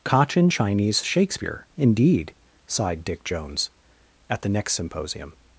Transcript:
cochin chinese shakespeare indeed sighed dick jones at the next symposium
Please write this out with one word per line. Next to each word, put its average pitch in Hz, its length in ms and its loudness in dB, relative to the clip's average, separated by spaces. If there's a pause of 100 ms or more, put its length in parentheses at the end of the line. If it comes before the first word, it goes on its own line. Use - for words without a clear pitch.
cochin 143 460 4
chinese 104 560 0
shakespeare - 600 -2 (100)
indeed 117 580 4 (320)
sighed 87 380 -4
dick 82 200 -8
jones 76 460 -6 (600)
at 107 120 -2
the 101 80 -2
next 101 240 -2
symposium 80 600 -8 (240)